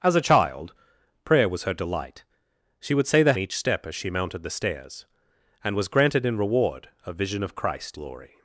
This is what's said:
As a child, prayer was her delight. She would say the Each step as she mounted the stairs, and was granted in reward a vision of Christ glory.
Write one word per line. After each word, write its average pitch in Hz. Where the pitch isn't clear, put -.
As 180
a 165
child, 82
prayer 135
was 90
her 95
delight. 82
She -
would 139
say 156
the 147
Each 95
step -
as 80
she -
mounted 92
the 80
stairs, 69
and 101
was 101
granted 139
in 113
reward 101
a 90
vision 98
of 87
Christ -
glory. 65